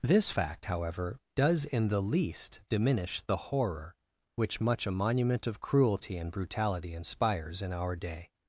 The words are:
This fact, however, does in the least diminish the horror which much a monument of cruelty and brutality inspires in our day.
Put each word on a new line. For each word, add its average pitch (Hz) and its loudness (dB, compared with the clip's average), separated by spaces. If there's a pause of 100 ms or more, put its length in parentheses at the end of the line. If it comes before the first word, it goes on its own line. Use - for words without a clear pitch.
This 190 4
fact, 82 -2
however, 87 -2 (160)
does 147 4
in 113 0
the 101 2
least 107 -2
diminish 107 2
the 98 0
horror 90 -4 (400)
which 110 0
much 117 0
a 98 0
monument 120 2
of 113 -4
cruelty 110 2
and 85 -4
brutality 92 -2
inspires 87 -2
in 90 -4
our 90 -2
day. 87 -8 (200)